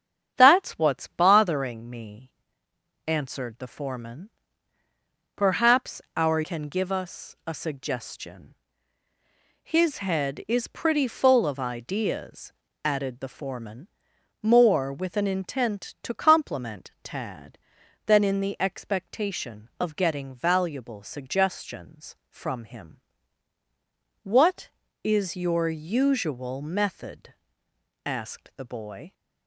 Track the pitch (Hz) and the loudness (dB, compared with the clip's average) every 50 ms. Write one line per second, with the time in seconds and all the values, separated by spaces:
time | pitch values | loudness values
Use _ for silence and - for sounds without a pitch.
0 | _ _ _ _ _ _ _ - 254 269 339 392 - - - - 160 147 131 - | _ _ _ _ _ _ _ 10 10 10 10 8 4 -4 -2 2 2 2 2 2
1 | - - _ - 175 185 202 214 214 175 156 139 135 127 117 113 113 120 123 117 | -8 -16 _ 4 6 8 8 6 6 4 0 -2 -2 -4 -6 -8 -10 -10 -10 -10
2 | 113 107 104 107 131 - _ _ _ _ _ _ _ _ _ _ _ _ _ _ | -10 -10 -12 -14 -18 -20 _ _ _ _ _ _ _ _ _ _ _ _ _ _
3 | _ - 160 156 139 - - - 127 120 110 _ 131 123 - - 143 135 131 123 | _ -4 -2 -2 -4 -6 -8 -8 -8 -8 -8 _ -12 -12 -8 -8 -6 -6 -6 -6
4 | 117 117 117 143 190 220 _ _ _ _ _ _ _ _ _ _ _ _ _ _ | -8 -10 -12 -12 -14 -16 _ _ _ _ _ _ _ _ _ _ _ _ _ _
5 | _ _ _ _ _ _ _ - 202 190 180 180 226 240 240 247 _ - - - | _ _ _ _ _ _ _ 2 2 2 2 4 4 4 4 4 _ -6 -16 -16
6 | - _ _ 165 165 160 160 160 156 - 180 156 151 147 - 185 185 180 196 190 | -18 _ _ 0 2 2 2 0 -2 -4 -6 -6 -6 -4 -2 -4 -2 0 -2 -4
7 | 185 175 - - - - - _ _ - 160 - - 165 147 131 - 143 131 123 | -4 -6 -12 -16 -18 -18 -20 _ _ -10 -8 -4 -6 -6 -6 -6 -4 -4 -4 -4
8 | - - - - - 85 90 95 76 73 - _ _ _ _ _ _ _ _ _ | -6 -12 -14 -14 -14 -14 -14 -16 -20 -20 -20 _ _ _ _ _ _ _ _ _
9 | _ _ _ _ _ _ _ _ _ _ _ _ _ - - 330 339 311 - - | _ _ _ _ _ _ _ _ _ _ _ _ _ 0 2 2 2 2 0 -4
10 | 196 190 170 156 143 139 143 - - - 233 247 240 - _ - - 320 311 302 | -4 -2 0 0 0 -2 -4 -8 -4 -2 -2 -2 -2 -4 _ -2 0 0 2 2
11 | 277 233 - - - 262 262 247 190 151 131 135 131 123 123 120 123 - 190 214 | 0 -2 -2 2 4 6 6 6 4 2 -2 -2 -4 -4 -4 -6 -6 -6 -4 -2
12 | 220 185 135 87 71 - - - - - _ _ _ _ _ _ - 156 143 135 | -2 -2 -2 -4 -6 -12 -16 -18 -20 -20 _ _ _ _ _ _ -2 -2 -2 0
13 | 139 131 123 123 135 131 - - 143 135 131 120 117 104 110 120 170 _ _ _ | -2 -4 -6 -8 -10 -12 -10 -8 -8 -8 -6 -6 -8 -10 -12 -14 -16 _ _ _
14 | _ _ _ _ _ _ _ _ - 214 233 240 247 220 180 143 131 139 139 151 | _ _ _ _ _ _ _ _ 2 6 8 8 8 8 6 2 0 -2 -4 -4
15 | 185 180 - 208 202 196 190 190 185 - - 262 247 233 208 190 - - - _ | -6 -2 -2 0 0 0 -2 -2 -4 -4 -2 -2 0 0 -2 -6 -10 -16 -18 _
16 | - - 233 - - 311 311 330 285 - 165 131 123 117 107 98 - - _ _ | -10 -10 -8 2 6 6 6 6 4 -2 -4 -4 -4 -6 -8 -10 -12 -20 _ _
17 | _ - - 139 120 104 92 78 71 71 - _ _ _ _ _ _ _ _ _ | _ -8 -6 -6 -6 -6 -8 -10 -14 -18 -20 _ _ _ _ _ _ _ _ _
18 | _ - 214 214 208 196 196 196 196 196 190 _ 190 190 _ - - _ 202 185 | _ 4 4 6 6 4 2 0 -2 -2 -2 _ -4 -4 _ -8 -4 _ -4 -4
19 | _ _ - - 214 202 - - - 123 107 104 107 - _ _ 180 165 151 - | _ _ -8 -6 -6 -4 -4 -6 -8 -10 -12 -14 -16 -20 _ _ -6 -6 -2 0
20 | 185 170 147 143 135 135 131 120 - 170 180 185 185 170 147 135 117 - 113 101 | 0 0 0 -2 -8 -10 -10 -2 0 2 2 2 2 0 -4 -8 -10 -10 -12 -12
21 | 101 - - 156 135 131 - 190 190 190 - - - - - 92 87 - - - | -12 -10 -10 -10 -8 -2 2 2 2 2 0 -8 -12 -12 -12 -12 -12 -16 -18 -18
22 | - - - _ _ _ _ - - 160 131 120 113 - 117 110 90 85 - _ | -20 -20 -20 _ _ _ _ -8 -6 -6 -6 -6 -8 -12 -14 -14 -14 -16 -20 _
23 | _ _ _ _ _ _ _ _ _ _ _ _ _ _ _ _ _ _ _ _ | _ _ _ _ _ _ _ _ _ _ _ _ _ _ _ _ _ _ _ _
24 | _ _ _ _ _ 190 202 247 302 370 - - - _ _ _ _ _ _ _ | _ _ _ _ _ 2 4 6 6 6 2 -2 -18 _ _ _ _ _ _ _
25 | _ 214 214 208 196 175 - 180 180 175 170 170 165 165 160 156 151 165 202 254 | _ 2 2 2 0 -2 -6 -4 -2 0 0 2 0 0 -2 -4 -6 -2 0 2
26 | 277 277 277 233 - 165 131 120 127 123 131 135 147 151 175 202 208 196 - - | 4 2 2 2 0 -4 -4 -4 -6 -6 -6 -6 -6 -4 0 0 0 0 -2 -8
27 | 123 104 - - - - _ _ _ _ _ _ _ _ _ _ _ _ _ _ | -12 -12 -12 -14 -18 -20 _ _ _ _ _ _ _ _ _ _ _ _ _ _
28 | _ 147 135 120 110 - - - _ - _ - 131 120 127 113 107 104 101 98 | _ -6 -6 -6 -6 -10 -14 -18 _ -20 _ -14 -12 -10 -8 -8 -8 -10 -10 -12
29 | 135 190 _ _ _ _ _ _ _ | -14 -16 _ _ _ _ _ _ _